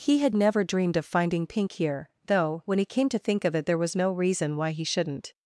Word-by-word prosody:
He 290 Hz, 0 st, +5 dB
had 280 Hz, -3 st, +2 dB
never 210 Hz, 0 st, +4 dB
dreamed 180 Hz, -2 st, 0 dB
of 160 Hz, -, -1 dB
finding 175 Hz, 0 st, 0 dB
Pink 200 Hz, +2 st, -3 dB
here; 150 Hz, -5 st, -3 dB, 0.2 s
though, 165 Hz, -5 st, +1 dB
when 195 Hz, -1 st, +1 dB
he 195 Hz, -, +2 dB
came 260 Hz, +6 st, +1 dB
to 230 Hz, -4 st, -1 dB
think 205 Hz, -1 st, -1 dB
of 175 Hz, -, +2 dB
it 155 Hz, -3 st, -2 dB
there 170 Hz, -, +2 dB
was 170 Hz, +1 st, -2 dB
no 185 Hz, 0 st, +2 dB
reason 180 Hz, -4 st, -1 dB
why 160 Hz, +1 st, -1 dB
he 160 Hz, +1 st, -6 dB
shouldn't. 155 Hz, -4 st, -3 dB
180 Hz, 250 wpm, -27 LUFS, 165-200 Hz, 0.2 s, He